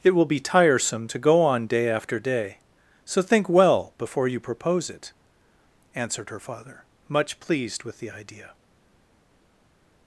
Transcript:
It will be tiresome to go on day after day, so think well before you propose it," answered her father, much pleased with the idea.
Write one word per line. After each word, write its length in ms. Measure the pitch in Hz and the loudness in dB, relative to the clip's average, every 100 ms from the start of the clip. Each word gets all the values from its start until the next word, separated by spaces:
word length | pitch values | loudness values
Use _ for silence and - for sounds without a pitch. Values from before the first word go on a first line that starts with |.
It 80 | 185 | 4
will 140 | 180 | 4
be 140 | 147 147 | 2 0
tiresome 680 | - 185 170 127 - 113 113 | 2 4 6 4 0 -6 -8
to 100 | 127 | 0
go 240 | 139 165 | 4 4
on 240 | 156 123 110 | 4 0 -2
day 240 | 117 117 | 0 0
after 300 | 110 - 120 | -2 -4 -6
day, 400 | 120 127 98 - _ _ _ _ | -4 -4 -6 -12 _ _ _ _
so 180 | - 190 | -4 -4
think 260 | 185 226 185 | 2 0 4
well 460 | 175 185 110 82 _ | 4 6 4 -2 _
before 300 | 117 143 127 | -8 -4 -2
you 120 | 123 | -4
propose 480 | 131 117 170 180 131 | -8 -6 -4 -4 -6
it," 240 | 90 - _ _ _ _ _ _ _ _ | -14 -20 _ _ _ _ _ _ _ _
answered 360 | 135 117 - 107 | -8 -8 -8 -12
her 100 | 107 | -14
father, 460 | - 113 135 - _ _ _ | -14 -16 -16 -20 _ _ _
much 320 | 147 151 - | -4 -4 -10
pleased 440 | - 156 113 - | -4 -4 -4 -8
with 140 | 117 - | -14 -12
the 120 | 113 | -14
idea. 440 | 101 101 107 98 _ _ _ _ _ _ _ _ _ _ _ _ _ _ _ | -14 -20 -20 -20 _ _ _ _ _ _ _ _ _ _ _ _ _ _ _